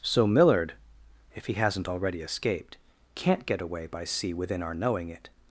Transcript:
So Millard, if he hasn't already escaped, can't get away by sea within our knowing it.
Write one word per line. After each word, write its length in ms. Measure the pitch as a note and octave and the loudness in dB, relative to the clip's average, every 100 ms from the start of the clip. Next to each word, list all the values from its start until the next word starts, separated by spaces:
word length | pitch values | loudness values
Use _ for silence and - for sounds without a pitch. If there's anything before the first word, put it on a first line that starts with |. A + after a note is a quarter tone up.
So 240 | - B2 G#2+ | 2 4 6
Millard, 460 | A#2 E3+ G2 E2 - - - - - - | 8 8 6 0 -10 -20 -20 -20 -20 -18
if 120 | - | -12
he 80 | - | -6
hasn't 340 | G#2 A2 F#2+ F2+ | 0 0 0 -4
already 340 | F2+ F#2+ F2+ | -2 -2 -4
escaped, 560 | D#2 - A#2 F2 - - _ _ _ | -8 -4 -2 -2 -6 -20 _ _ _
can't 300 | - F3+ F#3 | -2 0 0
get 160 | - F#2+ | 0 -4
away 260 | E2+ E2+ E2 | -2 -8 -8
by 160 | E2+ | -8
sea 300 | E2+ - G2 | -6 -4 -4
within 300 | E2+ F2+ F#2 | -2 -2 -4
our 100 | E2 | -4
knowing 360 | E2 A#2+ G2+ E2+ | -2 0 0 -4
it. 200 | E2 - _ - | -12 -18 _ -20